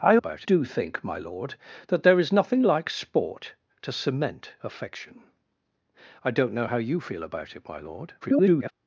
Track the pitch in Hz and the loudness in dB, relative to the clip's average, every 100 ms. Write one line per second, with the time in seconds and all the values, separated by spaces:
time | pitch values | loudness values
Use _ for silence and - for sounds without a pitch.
0 | 180 226 196 151 - 180 127 - 85 - | 6 4 2 -10 2 2 4 -2 -4 -6
1 | 98 85 82 90 139 - - - - 170 | -6 -6 -8 -8 -10 -12 -18 -20 -4 4
2 | 180 185 156 202 190 254 247 156 - - | 6 6 4 2 2 2 4 2 -2 -10
3 | - 151 85 - - - _ _ - - | -2 -2 -2 -8 -16 -20 _ _ -10 -4
4 | 147 135 139 73 - - 117 - 101 - | -4 -2 -4 -6 -20 -14 -14 -12 -14 -14
5 | - - _ _ _ _ _ _ _ _ | -18 -20 _ _ _ _ _ _ _ _
6 | - - 131 120 123 117 113 120 117 170 | -20 -6 -2 0 0 0 -2 -2 -2 -4
7 | - 92 80 80 78 - - 76 78 82 | -4 -8 -8 -10 -10 -16 -14 -14 -12 -14
8 | 170 - - 277 190 160 - _ | -16 -12 0 4 4 4 0 _